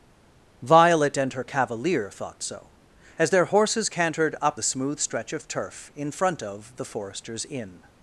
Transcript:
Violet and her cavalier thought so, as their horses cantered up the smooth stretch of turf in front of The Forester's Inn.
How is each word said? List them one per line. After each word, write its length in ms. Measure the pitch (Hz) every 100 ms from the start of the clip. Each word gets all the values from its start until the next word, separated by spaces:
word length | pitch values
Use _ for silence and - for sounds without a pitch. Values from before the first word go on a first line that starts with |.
| _ _ _ _ _ -
Violet 560 | 123 160 170 165 143 143
and 160 | 131
her 100 | 131
cavalier 640 | 120 139 117 113 147 156 98
thought 320 | - 92 -
so, 280 | - 95 - _ _ - - -
as 120 | 165
their 160 | 185 160
horses 440 | 196 214 233 202
cantered 460 | 170 165 156 156 156
up 180 | 147
the 80 | 127
smooth 380 | - 131 135 147
stretch 320 | - 123 110
of 160 | 156 -
turf 420 | 143 101 - - 147
in 160 | 147
front 300 | - 185 165
of 340 | 104 101 110 -
The 80 |
Forester's 640 | 131 117 98 98 - 113 -
Inn. 380 | 139 101 87 - _